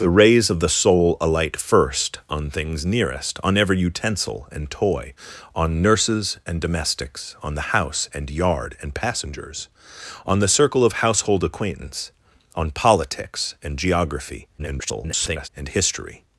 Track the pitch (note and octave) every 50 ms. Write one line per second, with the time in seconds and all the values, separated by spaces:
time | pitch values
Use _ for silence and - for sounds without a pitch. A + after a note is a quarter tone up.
0 | F2 F2 F2 G2+ G#2 A2+ A#2+ A#2+ G#2+ - G2+ E2 F2 D#2+ - - - G#2+ F2+ F2+
1 | F2 E2+ E2 - - E2 D#2+ D#2+ E2 C#2+ - - - - A#2 G2 C#2+ C2+ C#2 -
2 | - - - - _ _ D#2 D2+ D2+ D2 - E2 D2+ D#2 D#2+ D2 D2+ F2+ G#2+ A#2+
3 | G2+ C2+ B1+ C2+ - - - - - F#2 G2 G2+ G#2 F#2+ F#2+ F#2 F2+ F2 F2 -
4 | - A2 A2 - - - G#1+ G#1 - - - D#2 D2+ C#2+ - - G#2+ G2+ E2 B1
5 | - - - - - - - - - - _ E2 E2 E2 D#2+ E2 F2 G#2+ A2 G#2+
6 | - - A2 G#2+ G2+ - - - _ - E2+ E2 D#2+ E2 E2+ E2 D2 - - -
7 | B1+ C2 - - - - - - - D2+ D2+ C#2+ - - - G#2+ E2 C2+ - -
8 | - - - D2 D2 C2+ D2 D#2 F2+ F#2 E2 C2 B1 A#1 - - - D2 C#2 -
9 | - - - - - - - - - - - - - _ _ _ - - - -
10 | - - - - - - F#2+ G2+ G2+ F#2+ - - D3 C3+ - C3 B2 A2+ - -
11 | - A2+ G#2+ - - - G2+ F#2 F2 E2 - - A2+ G2 D#2+ - - - - -
12 | - - _ _ _ _ _ _ _ _ _ E2+ E2 D#2 C#2+ - - A#2+ A2 E2+
13 | D#2 - - - - - - - - - - _ - D#2+ D2 C2+ - F2+ F2 F2
14 | F2 D2 - - - - A#1+ G#1+ - _ _ - D2+ - C#2 C2+ - - - G#1
15 | - E2 - - - - D#2+ - - - _ D2+ D2 - - G2+ E2+ - - -
16 | G1+ - - - _ _ _